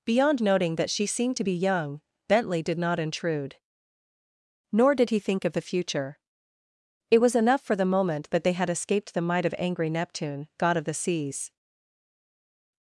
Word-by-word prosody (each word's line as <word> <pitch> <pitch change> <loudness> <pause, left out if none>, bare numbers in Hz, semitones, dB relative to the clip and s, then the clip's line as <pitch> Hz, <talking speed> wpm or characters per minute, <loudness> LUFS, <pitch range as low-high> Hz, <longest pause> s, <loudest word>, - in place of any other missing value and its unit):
Beyond 265 +4 +3
noting 190 -5 +2
that 165 - -1
she 210 - 0
seemed 245 +5 -1
to 235 - -2
be 195 -3 -1
young, 170 -5 -1 0.3
Bentley 200 -6 +2
did 170 +1 -3
not 170 0 -1
intrude. 155 -2 -4 1.2
Nor 250 +7 +6
did 245 -4 +2
he 220 - +2
think 195 -1 -2
of 175 - -1
the 170 - -2
future. 150 -5 -4 0.9
It 230 - +9
was 245 +1 +4
enough 250 +4 +4
for 220 - 0
the 195 -2 0
moment 185 -6 0
that 175 -2 0
they 180 - +3
had 180 0 -2
escaped 200 +4 -2
the 175 - -1
might 175 0 0
of - - -2
angry 180 -2 -2
Neptune, 155 -3 -5
god 170 -1 +2
of 160 - -2
the 160 - -3
seas. 150 -4 -3
180 Hz, 175 wpm, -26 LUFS, 165-210 Hz, 1.2 s, It